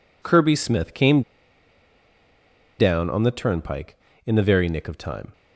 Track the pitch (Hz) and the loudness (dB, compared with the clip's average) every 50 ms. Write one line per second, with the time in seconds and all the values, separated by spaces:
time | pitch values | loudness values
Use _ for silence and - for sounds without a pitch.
0 | _ _ _ _ _ - 175 170 151 156 151 - - - 117 98 - - _ - | _ _ _ _ _ 2 2 4 4 4 0 -2 -2 -2 -2 -2 -2 -6 _ 0
1 | 139 135 147 143 - _ _ _ _ _ _ _ _ _ _ _ _ _ _ _ | 2 4 4 2 0 _ _ _ _ _ _ _ _ _ _ _ _ _ _ _
2 | _ _ _ _ _ _ _ _ _ _ _ _ _ _ _ - 113 95 85 82 | _ _ _ _ _ _ _ _ _ _ _ _ _ _ _ 0 0 2 2 0
3 | 85 85 65 101 113 123 120 - - 123 92 82 76 - 71 69 82 - _ _ | -2 -2 -2 -2 -2 -2 -2 -2 -4 -4 -4 -4 -6 -8 -10 -10 -10 -14 _ _
4 | _ _ _ _ _ - 113 110 101 101 98 92 90 85 80 78 - - 80 - | _ _ _ _ _ 0 0 2 2 4 2 2 2 0 -4 -6 -8 -10 -14 -10
5 | - 82 65 52 - - _ _ _ _ _ | -10 -10 -10 -10 -14 -18 _ _ _ _ _